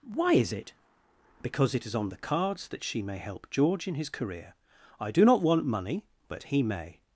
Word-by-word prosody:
"Why 335 +8 +1
is - - +4
it?" - - -9 0.7
"Because 135 -2 +1
it 125 - -2
is - - -8
on 105 -4 -1
the 95 - -12
cards 185 +6 -2
that - - -10
she 115 - -2
may 100 -1 -7
help 95 0 -11
George 165 +7 +2
in 180 - -3
his 150 0 -4
career. 95 - -8 0.4
I 105 0 -5
do 185 - +7
not 250 0 +8
want 165 0 +4
money, 125 - -3 0.2
but - - -10
he 140 0 +1
may. 85 -7 -6
140 Hz, 210 wpm, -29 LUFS, -, 0.7 s, not